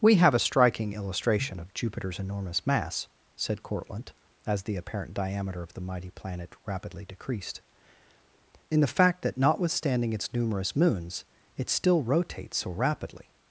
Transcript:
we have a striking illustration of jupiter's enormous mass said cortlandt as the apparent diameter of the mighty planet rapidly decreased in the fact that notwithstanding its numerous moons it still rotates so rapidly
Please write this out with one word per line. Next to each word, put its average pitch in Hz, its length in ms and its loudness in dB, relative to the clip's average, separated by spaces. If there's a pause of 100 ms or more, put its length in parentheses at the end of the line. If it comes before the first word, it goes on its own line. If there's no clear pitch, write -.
we 214 140 8
have 165 180 8
a 120 60 4
striking 120 540 4
illustration 101 640 0
of 85 160 -12
jupiter's 95 420 -4
enormous 98 480 -4
mass 104 420 0 (280)
said - 260 -4
cortlandt - 520 -8 (340)
as 104 160 0
the 107 120 -2
apparent 92 380 -6
diameter 98 480 -2
of 85 140 -12
the 92 60 -8
mighty 92 280 -6
planet 90 460 -8 (100)
rapidly 92 400 -6
decreased - 560 -8 (1080)
in 156 80 4
the 147 80 4
fact 180 340 4
that 110 160 -2
notwithstanding 131 760 2
its 107 220 -4
numerous 113 420 -2
moons 101 480 0 (320)
it - 140 -4
still 175 320 2
rotates 123 560 -2
so - 140 -4
rapidly 113 600 -4 (180)